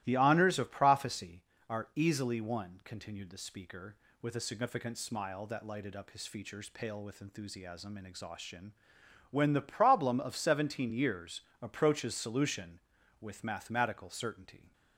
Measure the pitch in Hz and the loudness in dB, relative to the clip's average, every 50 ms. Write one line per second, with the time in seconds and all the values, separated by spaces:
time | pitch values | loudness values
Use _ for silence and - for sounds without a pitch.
0 | _ 123 123 127 131 143 156 170 180 185 165 143 120 - - - 139 139 139 - | _ 2 4 8 8 8 10 8 8 6 4 2 -2 -4 2 6 6 6 6 6
1 | - 123 - - 101 87 87 92 _ _ _ _ _ - 113 113 113 - _ 151 | 2 -6 -6 -6 -8 -12 -14 -18 _ _ _ _ _ -6 -4 -4 -4 -4 _ 2
2 | 156 165 156 135 135 120 120 113 107 110 120 113 95 87 90 95 _ - 117 107 | 4 4 4 2 0 -2 -2 -2 -2 -2 -2 -4 -4 -8 -14 -18 _ -12 -12 -10
3 | - - 107 98 101 87 92 95 - - - 104 92 - - 92 90 104 104 _ | -10 -10 -10 -10 -10 -12 -12 -12 -12 -12 -12 -12 -12 -12 -12 -12 -12 -14 -16 _
4 | _ _ _ _ - 117 117 120 - - - 101 123 120 - 117 - 117 117 - | _ _ _ _ -8 -6 -6 -4 -6 -6 -4 -4 -4 -4 -4 -6 -6 -6 -8 -8
5 | - - 120 107 98 95 95 95 107 107 113 107 107 107 104 104 101 101 95 98 | -8 -6 -4 -4 -4 -6 -6 -8 -8 -8 -8 -8 -8 -8 -10 -8 -10 -10 -10 -12
6 | 98 - - - - - - 107 95 - - 101 104 - _ - 120 110 104 104 | -14 -14 -14 -12 -12 -10 -10 -12 -12 -10 -12 -12 -12 -14 _ -8 -8 -6 -6 -8
7 | 104 104 95 - 104 98 _ - 104 98 - 95 92 90 87 87 95 101 104 98 | -10 -12 -12 -14 -16 -14 _ -12 -10 -10 -12 -12 -12 -12 -12 -12 -12 -12 -12 -12
8 | 92 90 90 - 101 82 85 - - - - 85 92 107 - _ _ _ _ _ | -12 -14 -12 -12 -10 -10 -10 -10 -12 -12 -12 -14 -14 -16 -18 _ _ _ _ _
9 | - - - - _ _ - 139 147 147 143 139 131 - - - 208 254 269 202 | -20 -20 -20 -20 _ _ 2 4 4 6 4 2 0 -2 4 6 8 8 8 8
10 | 147 123 120 123 127 131 - - - 165 151 143 151 143 - - 131 117 110 117 | 6 2 2 2 -2 -4 -6 0 4 4 4 4 2 -2 -2 -4 -4 -2 0 0
11 | 143 131 98 90 85 85 - - _ _ _ _ - 107 - - 156 151 147 147 | 0 0 0 -2 -8 -12 -14 -14 _ _ _ _ -14 -12 0 4 4 4 4 4
12 | - 117 - - - 117 110 131 143 135 - - 90 85 85 95 _ _ _ _ | -2 -6 -6 -4 -6 -2 0 0 0 0 0 -6 -8 -12 -16 -20 _ _ _ _
13 | _ _ _ _ 110 107 101 - - 110 104 92 - - 113 120 123 113 98 - | _ _ _ _ -12 -12 -12 -8 -6 -6 -6 -6 -6 -2 2 2 2 2 2 -8
14 | 95 90 - - - 110 - 92 92 - - - - - _ _ _ _ _ | -12 -14 -8 -6 -6 -6 -6 -8 -18 -20 -20 -20 -20 -20 _ _ _ _ _